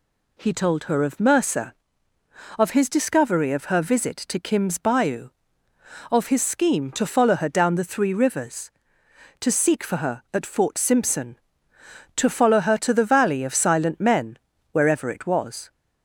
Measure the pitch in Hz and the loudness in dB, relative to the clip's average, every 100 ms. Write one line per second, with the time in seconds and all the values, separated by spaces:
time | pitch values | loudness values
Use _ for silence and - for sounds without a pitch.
0 | _ _ _ _ 214 190 185 156 - 147 | _ _ _ _ -6 -2 -2 -2 -2 -2
1 | 143 - 226 277 - 131 113 _ _ _ | -2 0 2 4 2 -6 -8 _ _ _
2 | _ _ _ - - - 214 277 269 302 | _ _ _ -20 -18 -2 0 2 0 -2
3 | - 320 269 175 143 139 - 180 165 247 | 0 0 2 0 0 -4 -2 -2 0 -2
4 | - - - 180 - 214 196 175 220 254 | -2 -8 -8 -8 -2 -2 -2 -2 0 0
5 | 185 117 127 _ _ _ _ _ - - | 0 -4 -12 _ _ _ _ _ -20 -20
6 | - 240 - 262 - - 349 196 135 - | -2 -2 0 -2 -2 -2 0 0 -2 -4
7 | 208 - 247 180 156 180 175 175 185 - | -2 2 4 2 0 2 2 2 -2 -2
8 | 202 190 254 147 117 - - _ _ _ | -2 2 0 0 -10 -14 -16 _ _ _
9 | _ _ - _ 254 - - 302 - 170 | _ _ -20 _ -2 0 0 0 -2 -4
10 | 147 117 _ 196 - - 190 - - 247 | -4 -6 _ -8 -4 -2 -2 -2 0 0
11 | - - 120 117 _ _ _ _ - - | 0 -6 -8 -16 _ _ _ _ -20 -20
12 | - - 254 - 233 220 185 220 - 226 | -12 -2 -2 4 4 4 2 0 2 0
13 | 220 269 220 139 131 - 190 160 160 - | 4 4 4 0 -4 -2 2 2 0 0
14 | 208 208 113 113 _ _ _ 160 147 151 | 0 0 -2 -14 _ _ _ 2 2 2
15 | 127 101 - 175 113 - - _ _ _ | -4 -6 -2 -2 -4 -12 -18 _ _ _